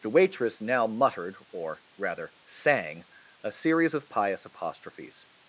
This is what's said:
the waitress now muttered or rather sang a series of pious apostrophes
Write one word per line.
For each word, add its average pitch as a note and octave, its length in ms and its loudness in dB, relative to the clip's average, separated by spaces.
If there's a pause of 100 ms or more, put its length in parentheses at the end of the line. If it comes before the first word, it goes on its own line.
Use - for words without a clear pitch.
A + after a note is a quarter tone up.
the A2+ 80 -4
waitress B2 520 4
now A#2 260 2
muttered A2 500 0 (140)
or E2 320 -6 (120)
rather E2+ 380 -4 (100)
sang E2+ 600 -2 (380)
a G#2 80 -2
series D#3+ 420 2
of D3 160 -6
pious G2+ 380 -2
apostrophes - 800 -10 (200)